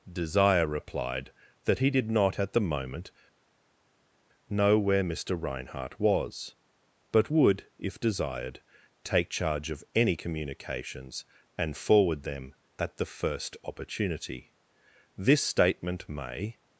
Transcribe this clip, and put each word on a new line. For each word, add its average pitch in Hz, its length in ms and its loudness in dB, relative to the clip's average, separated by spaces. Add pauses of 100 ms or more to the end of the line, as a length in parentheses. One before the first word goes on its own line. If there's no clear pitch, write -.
(100)
Desire 87 540 4
replied 67 640 -6 (340)
that 101 120 2
he 135 140 2
did 127 180 0
not, 104 300 2
at 101 140 -4
the 113 80 4
moment, 76 500 -4 (1400)
know 104 300 4
where 98 240 4
Mister 87 320 -2
Reinhardt 67 640 -6
was, 92 560 0 (560)
but 110 220 4
would, 131 380 4 (100)
if - 240 -8
desired, 67 580 -2 (460)
take 90 240 0
charge 76 400 -2
of 76 140 -8 (120)
any 110 220 4
communications 69 1080 -8 (320)
and 80 220 -4
forward 90 460 4
them 69 320 -8 (240)
at 85 160 -4
the 85 100 -2
first - 600 -6
opportunity. 78 880 -8 (640)
This 135 240 4
statement - 680 0
may 73 520 -8 (200)